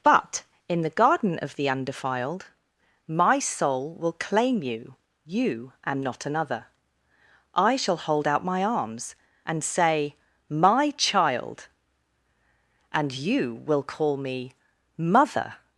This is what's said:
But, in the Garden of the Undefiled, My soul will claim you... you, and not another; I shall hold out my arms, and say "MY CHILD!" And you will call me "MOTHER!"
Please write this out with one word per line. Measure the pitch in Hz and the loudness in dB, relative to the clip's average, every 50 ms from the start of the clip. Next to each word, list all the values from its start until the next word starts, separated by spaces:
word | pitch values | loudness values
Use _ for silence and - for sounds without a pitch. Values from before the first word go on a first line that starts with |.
| _ | _
But, | 294 285 - - - - - - _ _ _ _ | 8 6 6 4 0 -12 -12 -12 _ _ _ _
in | - 175 170 | -4 -2 0
the | 160 156 - | 0 -2 2
Garden | - 220 269 339 - - 190 160 - - | 4 4 4 4 2 0 -2 -2 -2 -6
of | - - | -8 -4
the | - 143 139 | -2 -2 0
Undefiled, | 131 135 131 135 135 - - 131 127 127 123 139 170 190 - - _ _ _ _ _ _ _ _ _ _ _ | 0 -2 -4 -6 -8 -4 -4 -4 -2 -2 -4 -4 -6 -8 -12 -18 _ _ _ _ _ _ _ _ _ _ _
My | - 160 165 180 208 262 | -6 0 2 4 4 4
soul | 277 - - - - 170 143 135 127 135 156 165 | 2 0 -4 -4 -2 0 0 0 -2 -4 -8 -8
will | - 160 170 - | -4 -4 -4 -4
claim | _ - - 196 214 247 262 254 208 147 | _ -6 0 0 2 2 2 0 0 -2
you... | 123 113 113 127 131 127 _ _ _ _ _ _ | -4 -6 -6 -8 -16 -20 _ _ _ _ _ _
you, | 151 175 226 262 208 127 113 120 131 _ _ - | -6 -4 -2 -2 -2 -2 -4 -8 -14 _ _ -6
and | 147 139 139 | -4 -4 -2
not | 135 131 120 - - | -4 -4 -6 -6 -8
another; | 143 147 160 160 127 127 113 - _ _ _ _ _ _ _ _ _ _ _ _ _ _ _ _ _ _ | -4 -4 -4 -2 -4 -6 -8 -8 _ _ _ _ _ _ _ _ _ _ _ _ _ _ _ _ _ _
I | 175 190 220 262 | 2 4 4 2
shall | 262 - - 175 | 2 0 -2 -2
hold | 156 - - 151 151 147 | -2 0 0 0 2 2
out | 151 147 - - | 2 0 0 0
my | 185 185 185 190 | -2 -2 0 0
arms, | 214 240 190 120 110 113 120 - - - _ _ _ _ _ _ | 0 0 -2 -4 -4 -8 -10 -12 -14 -16 _ _ _ _ _ _
and | - 160 160 | -6 -4 -4
say | 151 - - - 175 165 160 151 147 147 - _ _ _ _ _ _ _ | -4 -4 0 2 2 2 2 0 -2 -4 -6 _ _ _ _ _ _ _
"MY | 151 151 175 190 220 262 294 294 | 0 4 4 6 6 4 2 0
CHILD!" | 277 - - - - 196 165 147 127 - - - - - - _ _ _ _ _ _ _ _ _ _ _ _ _ _ _ _ _ _ _ _ _ _ _ _ _ | 0 -2 -2 2 2 2 2 2 0 -2 -4 -8 -14 -14 -18 _ _ _ _ _ _ _ _ _ _ _ _ _ _ _ _ _ _ _ _ _ _ _ _ _
And | - 160 151 139 | -2 -2 -2 -2
you | 127 131 139 185 254 285 165 120 113 120 131 | -4 -4 -4 -2 0 0 -2 -2 -6 -8 -2
will | 139 151 143 | 0 0 0
call | 135 - - - 160 147 143 | 0 -4 -6 -2 -2 -2 -2
me | 139 139 131 131 127 127 131 _ _ _ _ _ _ _ _ _ | -2 -4 -6 -6 -8 -10 -12 _ _ _ _ _ _ _ _ _
"MOTHER!" | - 165 165 190 254 302 240 - - - - - - _ _ _ | -4 0 4 4 4 4 4 0 -4 -4 -4 -10 -16 _ _ _